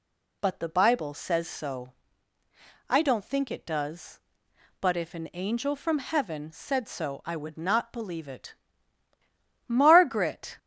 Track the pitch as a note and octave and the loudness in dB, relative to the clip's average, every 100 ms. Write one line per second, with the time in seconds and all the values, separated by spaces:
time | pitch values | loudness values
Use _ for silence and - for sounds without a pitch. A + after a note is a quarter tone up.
0 | _ _ _ _ F#3+ - E3 F3+ G#3 B3 | _ _ _ _ -2 -2 -2 4 4 4
1 | D3 C#3+ - E3+ E3 - D3 C3 C3 _ | -4 -10 0 0 0 -8 -6 -6 -10 _
2 | _ _ _ _ _ _ - _ _ C4+ | _ _ _ _ _ _ -20 _ _ 2
3 | D4 A3+ - C#4 C4+ F3 - D#3 D3 E3+ | 2 0 0 -2 -2 -4 -4 -2 -2 -6
4 | - - _ _ _ _ _ _ F#3+ F3 | -14 -18 _ _ _ _ _ _ 0 0
5 | E3 E3+ D#3+ F3+ F#3+ A#3 C#4+ C#4+ - D4+ | -4 -8 -8 -6 -4 -2 -2 -4 -2 -2
6 | - D#4 G3+ D3+ D3+ - - C4+ G#3+ - | 0 -2 -2 -6 -8 -12 -4 -4 -4 -6
7 | D3+ C#3 - E3 D3+ D#3 E3+ A3 - A#3+ | -6 -4 -8 -8 -8 -6 0 0 -2 -10
8 | G#3 E3 D3 B2+ - - _ _ _ _ | -8 -8 -8 -12 -14 -20 _ _ _ _
9 | _ _ _ _ _ _ - A#3+ C#4+ E4+ | _ _ _ _ _ _ -4 4 8 8
10 | D4 A3 E3+ - - - | 8 2 -2 -2 -16 -16